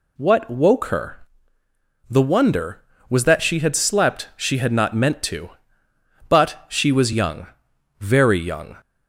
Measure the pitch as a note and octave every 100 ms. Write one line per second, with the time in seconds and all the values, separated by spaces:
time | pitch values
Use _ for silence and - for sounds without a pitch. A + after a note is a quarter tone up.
0 | _ - D3+ A3+ - B2 E3 B3+ - E2
1 | - - - _ _ _ _ _ _ _
2 | _ B2 C3+ G3 C4+ F2+ E2 - _ _
3 | _ B2+ B2+ E3 - E3 D#3 C#3+ - G3+
4 | D#3 - - - - C3 B2+ A#2 G#2+ A2
5 | C3 D3+ - D#2+ E2 _ _ _ _ _
6 | _ _ - E3 C#3+ - _ - D3 C3+
7 | A#2+ A2 F2+ D2+ - _ _ _ _ _
8 | G2 C3 B2+ F#2 E2+ D#2 D#2 - _ _